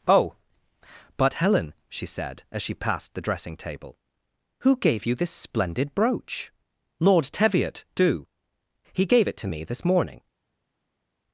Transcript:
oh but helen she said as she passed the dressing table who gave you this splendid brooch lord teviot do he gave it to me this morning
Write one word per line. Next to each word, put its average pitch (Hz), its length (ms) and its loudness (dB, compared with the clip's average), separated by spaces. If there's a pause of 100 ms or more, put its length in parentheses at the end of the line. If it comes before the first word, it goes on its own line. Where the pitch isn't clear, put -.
oh 175 280 4 (800)
but 135 180 2
helen 156 380 0 (140)
she - 180 -8
said 71 460 -4
as 107 100 -6
she 107 120 -4
passed - 400 -4
the - 80 -8
dressing 87 340 -4
table 71 420 -12 (640)
who 262 160 4
gave 131 300 0
you 120 80 2
this 170 180 -2
splendid 110 640 -2
brooch - 580 -2 (480)
lord 175 260 4
teviot 190 580 0 (120)
do 123 300 2 (680)
he 185 120 0
gave 196 240 4
it - 100 -6
to 101 100 -6
me 80 180 -4
this - 200 -4
morning 170 380 0 (1120)